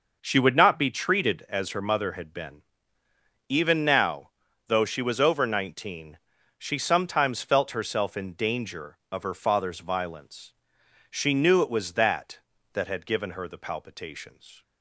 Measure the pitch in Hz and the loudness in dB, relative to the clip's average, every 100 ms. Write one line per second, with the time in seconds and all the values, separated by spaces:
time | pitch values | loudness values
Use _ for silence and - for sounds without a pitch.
0 | _ _ - 139 127 127 202 165 139 - | _ _ -2 2 4 6 6 6 -4 -4
1 | - 196 127 82 - 101 95 104 101 107 | -2 0 0 -2 -4 -6 -4 -6 -2 -2
2 | 101 87 80 85 78 76 _ _ _ _ | -2 -6 -10 -10 -12 -14 _ _ _ _
3 | _ _ _ _ _ 143 160 165 147 135 | _ _ _ _ _ 0 2 2 4 4
4 | 95 71 - _ _ _ _ 110 107 - | 4 -2 -14 _ _ _ _ 2 2 -2
5 | 123 113 147 156 123 104 95 - 104 85 | -2 2 2 2 0 -2 -4 -10 -10 -10
6 | 78 78 _ _ _ _ - 143 - 175 | -14 -20 _ _ _ _ -8 -6 2 2
7 | 180 160 139 117 - 139 135 117 104 110 | 2 0 0 -2 2 2 2 -6 -4 -2
8 | 101 104 95 87 110 123 104 85 73 _ | -2 -4 -8 -4 -2 -2 -6 -10 -14 _
9 | _ 95 95 87 113 104 92 82 82 92 | _ -6 -6 -2 0 2 0 -8 -4 -4
10 | 87 80 71 - - _ _ _ _ _ | -4 -10 -18 -20 -20 _ _ _ _ _
11 | _ - 147 139 160 185 135 113 90 110 | _ -4 0 2 4 4 4 -2 -2 2
12 | 110 82 - - _ _ _ 101 90 95 | 2 2 -8 -20 _ _ _ -6 -4 -6
13 | - 110 98 87 87 80 - 80 - - | -4 -4 -4 -8 -12 -12 -10 -10 -10 -16
14 | 85 71 - _ - - _ _ | -14 -14 -18 _ -20 -20 _ _